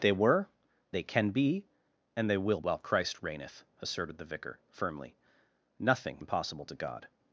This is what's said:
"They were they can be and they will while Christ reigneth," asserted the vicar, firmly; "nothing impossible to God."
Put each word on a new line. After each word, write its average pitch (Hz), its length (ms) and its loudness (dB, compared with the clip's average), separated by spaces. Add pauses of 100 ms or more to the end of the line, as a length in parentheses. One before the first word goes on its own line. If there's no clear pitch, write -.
"They 104 100 6
were 120 380 4 (440)
they 90 80 0
can 107 280 2
be 139 360 2 (500)
and 110 140 0
they 101 80 4
will 95 220 2
while 82 180 0
Christ - 440 0
reigneth," 76 420 -8 (160)
asserted 80 380 -6
the 85 60 -12
vicar, 76 360 -10 (100)
firmly; 73 440 -6 (640)
"nothing 107 420 -2
impossible 82 480 -6
to - 100 -12
God." 62 320 -8 (240)